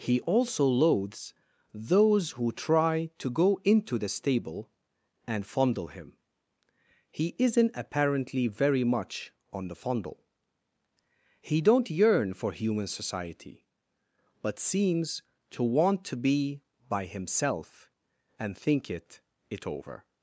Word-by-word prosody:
He 125 0 +2
also 220 - +1
loathes 125 -6 +1 0.4
those 185 - +3
who 120 -1 -1
try 160 0 +2
to 130 - -4
go 185 +9 +3
into 205 - +3
the 105 - -3
stable 120 - -2 0.6
and 105 -3 -3
fondle 120 - 0
him. 75 - -16 0.9
He 165 +3 -3
isn't 235 -2 +3
apparently 140 -3 0
very 130 +4 +1
much 120 0 -2 0.2
on 95 -2 -6
the 85 - -10
fondle. 120 -5 -5 1.2
He 155 +1 -1
don't 235 +4 +5
yearn 165 - +4
for - - -4
human 105 -2 -3
society, 90 -6 -7 0.8
but - - -4
seems 175 -5 0 0.3
to 125 - -3
want 175 +11 +3
to 130 - -6
be 140 +2 0 0.3
by 100 -2 -2
himself 90 0 -3 0.5
and 105 -4 -6
think 145 -3 0
it 85 - -10 0.3
it - - -10
over. - - -10
135 Hz, 120 wpm, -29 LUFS, 110-165 Hz, 1.2 s, don't